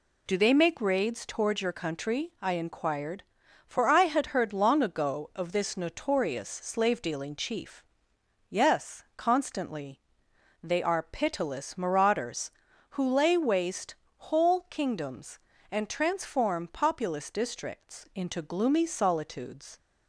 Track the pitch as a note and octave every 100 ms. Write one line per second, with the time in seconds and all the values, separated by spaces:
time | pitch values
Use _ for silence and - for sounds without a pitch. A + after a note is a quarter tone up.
0 | _ _ - F#3 G#3+ C#4 E4+ E4 G3+ F#3+
1 | G#3+ A#3 - - G#3 G#3 F#3 - E3+ E3
2 | - B3 E4+ _ F#3+ F3 E3 - E3 D3
3 | D3 G3 _ _ _ - _ - A#3+ D4+
4 | F4+ D4+ C#4 C4 A3 G3 G#3 D4+ A3 -
5 | C#3+ C#3+ D3+ - F3 G#3 G3 - E3+ -
6 | - C#4 G3+ A#2+ G2 - - - A3+ A#3+
7 | E3 C#3+ C#3+ D3 - G#3+ - - _ _
8 | _ _ _ _ _ F#3 D4 F#3 - -
9 | _ - - B3 C4 - E3+ D#3 C#3 C3
10 | _ _ _ _ _ _ E3 F3 F3 E3
11 | - - D4+ - D#3+ C3+ - - F3+ F#3+
12 | G3 G3+ A#2+ - - _ _ _ _ -
13 | C4 C4 D#4 F4 C#4+ F#3+ F3 - - -
14 | _ _ - D#4 E4+ F4+ - - C#4 G3+
15 | C#3+ B2+ - - _ _ _ G#3 G#3 -
16 | D#4 F#4+ - C#4 A3 E3+ E3+ - D4+ D#4+
17 | G#3 D3 - - A#3+ - C3 - _ -
18 | - - F3+ F3+ D3+ F3 A#3+ D#4 E4 -
19 | F#3+ E3 D3+ - B2 C#3 - - _ _